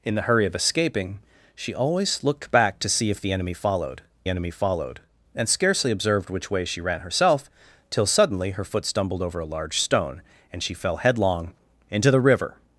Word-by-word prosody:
In 110 -2 -3
the 105 - -1
hurry 115 -1 +4
of 90 -2 -4
escaping, 100 - 0 0.4
she - - -7
always 175 +10 0
looked 145 +1 -2
back 115 -5 +4
to 105 - -2
see 105 +2 +3
if 100 - -6
the 100 - -3
enemy 90 -2 -3
followed 95 0 -3 0.3
enemy 90 -2 -3
followed, 90 -9 -4 0.3
and 115 - -3
scarcely 185 - +3
observed 105 -2 0
which 95 +2 -7
way 90 -3 -1
she 85 0 -5
ran 90 -2 -3
herself, - - +2 0.4
till 105 - +1
suddenly 100 - +3
her 100 0 -7
foot - - -4
stumbled 95 -1 -2
over 90 -1 -4
a 80 - -6
large 80 0 -4
stone, - - 0 0.3
and - - -11
she - - -2
fell - - -4
headlong 95 -8 +1 0.4
into 105 +7 +4
the 130 - +6
river! 130 -5 +3
100 Hz, 190 wpm, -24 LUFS, 90-120 Hz, 0.4 s, the